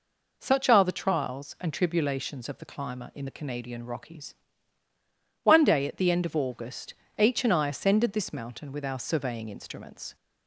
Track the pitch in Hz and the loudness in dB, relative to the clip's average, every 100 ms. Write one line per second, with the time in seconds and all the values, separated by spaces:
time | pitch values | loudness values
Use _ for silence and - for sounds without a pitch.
0 | _ _ _ _ - 269 262 214 165 - | _ _ _ _ 2 2 8 8 6 0
1 | - 170 135 131 143 - 170 - 175 170 | 0 0 -2 -6 -10 -6 -6 0 0 2
2 | 143 135 - 135 120 135 - - 139 127 | 0 -2 -4 -8 -8 -10 -10 -8 -6 -8
3 | 123 - 135 - 147 123 123 120 117 120 | -10 -8 -8 -6 -6 -6 -6 -10 -8 -8
4 | - 151 - _ _ _ _ _ _ _ | -10 -16 -16 _ _ _ _ _ _ _
5 | _ _ _ _ - 320 254 147 139 - | _ _ _ _ 6 6 8 4 0 0
6 | 180 175 165 156 131 120 120 - - - | 2 2 0 0 -2 -4 -10 -10 -16 -20
7 | _ - 220 240 233 165 147 143 196 214 | _ 2 2 2 2 2 0 0 2 2
8 | 226 208 - 139 117 117 143 135 135 131 | 2 -2 -4 -8 -8 -10 -8 -6 -6 -6
9 | - 156 131 117 110 98 - - 69 - | -2 -2 -2 -4 -8 -10 -12 -14 -14 -14
10 | - - _ _ | -16 -16 _ _